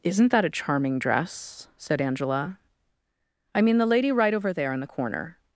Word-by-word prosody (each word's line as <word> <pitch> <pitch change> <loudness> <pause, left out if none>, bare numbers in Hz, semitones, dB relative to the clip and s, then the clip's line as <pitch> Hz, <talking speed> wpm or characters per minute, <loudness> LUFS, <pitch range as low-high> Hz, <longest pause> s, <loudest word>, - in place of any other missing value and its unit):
Isn't 200 +9 +4
that 230 -6 +4
a - - 0
charming 140 -3 -1
dress?" 130 - -3
said 150 -2 -2
Angela." 135 +5 -3 1.0
I 205 - +4
mean 225 +1 +5
the 230 - +4
lady 240 +4 +3
right 225 -5 +3
over 205 -2 -1
there 145 -6 -3
in 130 - -4
the 135 - -7
corner." 125 -6 -6
170 Hz, 185 wpm, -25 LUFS, 135-225 Hz, 1.0 s, mean